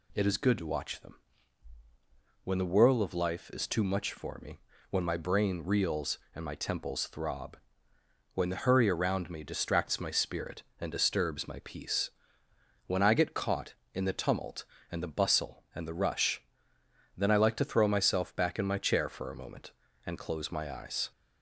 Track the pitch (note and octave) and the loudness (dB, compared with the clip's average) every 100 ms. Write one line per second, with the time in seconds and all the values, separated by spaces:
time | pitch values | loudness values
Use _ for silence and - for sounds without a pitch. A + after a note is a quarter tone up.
0 | _ - G2+ - - A#2 E2 D2 - - | _ 2 2 4 2 2 0 -4 -4 -14
1 | - - _ _ _ _ - - - _ | -14 -20 _ _ _ _ -18 -18 -20 _
2 | _ - _ _ F#2 F#2 F#2 F#2+ B2 B2 | _ -20 _ _ -4 -2 2 6 8 6
3 | G2 F2 F2 E2+ - - - - G2 G2 | 0 0 -2 -2 -8 -8 -2 0 2 0
4 | - - C#2+ C2+ - D#2 _ - _ F#2+ | -2 -8 -10 -8 -12 -14 _ -20 _ -2
5 | F2 E2+ D#2+ G2+ G2+ F2+ D#2+ G2+ F#2 D#2 | 0 -2 0 2 2 0 2 2 2 0
6 | D2 - _ - D#2 D2 - F2 C#2 C2+ | -4 -8 _ -8 -8 -6 -4 -4 -4 -6
7 | - - D#2 C#2+ C2 - _ _ _ _ | -6 -4 -4 -4 -8 -14 _ _ _ _
8 | _ _ _ - F2+ F#2 B2+ B2+ A2 E2+ | _ _ _ -2 0 0 4 6 6 4
9 | F2+ F#2+ F2 D#2+ D#2 E2 - F#2 - - | 2 0 -2 -8 -6 -6 2 2 2 -4
10 | E2+ - - E2+ C2 - - _ E2+ - | -2 -2 -2 -4 -6 -10 -16 _ -6 -2
11 | - G2+ E2+ D2 - C#2+ - - - - | 0 2 0 -2 -8 -10 -10 -12 -4 -4
12 | - _ _ _ _ _ _ _ - F#2 | -4 _ _ _ _ _ _ _ -2 4
13 | G2+ B2 A#2 - - D#2 - - _ G2 | 6 6 2 0 -2 -2 -4 -18 _ -2
14 | F#2+ - - G#2+ - - - - _ E2+ | -2 0 0 0 -2 -12 -16 -20 _ -6
15 | E2 D2+ G2 - - - _ - E2 E2 | -4 0 2 2 -2 -12 _ -8 -6 0
16 | F#2 - - - _ _ _ _ _ _ | 0 0 -2 -4 _ _ _ _ _ _
17 | _ - G2+ G#2+ G#2+ - - A#2 G#2+ G2+ | _ -2 2 6 4 2 0 4 4 4
18 | - F#2 F2+ - F2+ - G2 G2 - E2 | 2 0 -2 -2 -2 0 0 0 2 2
19 | D2+ - C2 C2 B1+ G1+ - _ _ _ | 0 -6 -8 -8 -10 -12 -18 _ _ _
20 | - E2+ - D#2+ D2+ D#2+ D2+ B1+ G#1 - | -8 -6 -4 -4 -2 -4 -4 -8 -8 -8
21 | - _ _ _ | -8 _ _ _